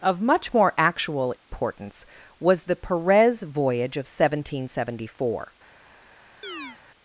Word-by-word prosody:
Of 190 -1 +1
much 290 - +1
more 205 -7 +5
actual 155 -5 +1
importance 100 -1 -7 0.3
was 180 0 +3
the 180 0 -1
Perez 200 +7 +3
voyage 135 -5 -2
of 135 -2 -4
seventeen 145 -4 0
seventy 115 -3 -4
four. - - -5
160 Hz, 110 wpm, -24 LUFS, 130-190 Hz, 0.3 s, more